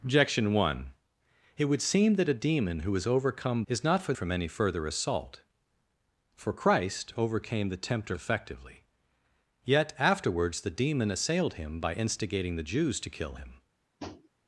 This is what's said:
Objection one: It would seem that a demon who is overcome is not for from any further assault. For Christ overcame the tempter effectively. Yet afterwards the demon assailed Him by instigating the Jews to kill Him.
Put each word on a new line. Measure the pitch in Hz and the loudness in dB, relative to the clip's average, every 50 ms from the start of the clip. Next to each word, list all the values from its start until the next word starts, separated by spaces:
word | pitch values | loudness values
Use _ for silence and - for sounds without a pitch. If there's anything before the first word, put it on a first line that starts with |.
| - | -2
Objection | 127 131 147 143 - - 127 110 104 | 4 6 6 6 6 4 2 2 4
one: | 104 104 95 78 69 64 65 67 - _ _ _ _ _ _ _ _ _ _ _ _ - | 4 4 4 4 2 -2 -6 -12 -14 _ _ _ _ _ _ _ _ _ _ _ _ -2
It | 147 | 2
would | 143 143 135 | 2 2 0
seem | - - - 196 208 220 208 | 2 2 4 4 6 6 4
that | 185 175 147 | 4 2 0
a | 135 113 | 0 0
demon | - 151 160 151 107 87 85 78 | 0 0 2 2 2 0 -2 -2
who | 78 101 98 | -2 0 0
is | 92 87 | 0 2
overcome | 113 123 135 131 135 123 - - 127 120 120 107 | 2 2 2 2 0 -2 0 -2 0 0 0 0
is | - 123 113 - | 0 -2 0 2
not | 156 175 190 | 2 2 2
for | - - 135 | 2 -2 -2
from | - 95 85 | -2 0 0
any | 90 90 85 | 0 0 0
further | 80 - - 110 95 85 85 78 | -4 0 0 0 0 2 0 -4
assault. | 78 - - - 143 123 80 67 - - - _ _ _ _ _ _ _ _ _ _ _ _ _ _ _ _ _ _ _ | -4 -4 -4 -2 -2 -2 -2 -4 -6 -18 -20 _ _ _ _ _ _ _ _ _ _ _ _ _ _ _ _ _ _ _
For | - - 107 95 | -6 -6 -6 -6
Christ | - - 196 202 131 90 95 - - - - - | 2 4 4 4 4 2 -2 -4 -8 -10 -8 -2
overcame | - 113 113 113 107 - - 120 107 101 | -2 0 0 0 -4 -2 -2 -2 -2 0
the | 95 92 | -2 -2
tempter | 90 - - 123 110 107 - 92 | -6 -2 -2 -2 -2 -2 -4 -6
effectively. | 85 - - 113 107 - - - - - - - - _ _ _ _ _ _ _ _ _ _ _ _ _ _ _ _ _ | -6 -2 -2 -2 -2 -2 -10 -14 -14 -14 -20 -20 -20 _ _ _ _ _ _ _ _ _ _ _ _ _ _ _ _ _
Yet | 123 135 151 156 151 - - | 2 4 4 4 0 -2 0
afterwards | 135 165 196 - - 120 90 85 85 87 82 - | 2 2 2 2 0 -2 0 2 0 0 -2 -4
the | - - | -6 -6
demon | 82 - 123 151 156 135 110 104 | -2 -2 0 0 2 0 0 0
assailed | 95 - - - 160 185 175 127 - | 0 -2 -2 0 0 0 0 -2 -2
Him | - 80 76 80 82 | -6 -8 -8 -6 -4
by | 80 82 85 | -2 -2 -2
instigating | 98 110 113 - - 113 87 101 98 90 90 85 | 0 -2 -2 -2 -4 -4 -2 -2 -2 -2 -2 -4
the | 82 80 78 | -4 -4 -4
Jews | 95 139 170 147 104 - | -2 -2 -2 -2 -2 -4
to | - 101 | -8 -10
kill | - - 82 71 | -8 -8 -8 -8
Him. | 64 64 67 64 - - _ _ _ _ _ _ _ _ - - 67 - _ _ _ _ _ | -8 -12 -14 -16 -18 -20 _ _ _ _ _ _ _ _ -12 -12 -12 -16 _ _ _ _ _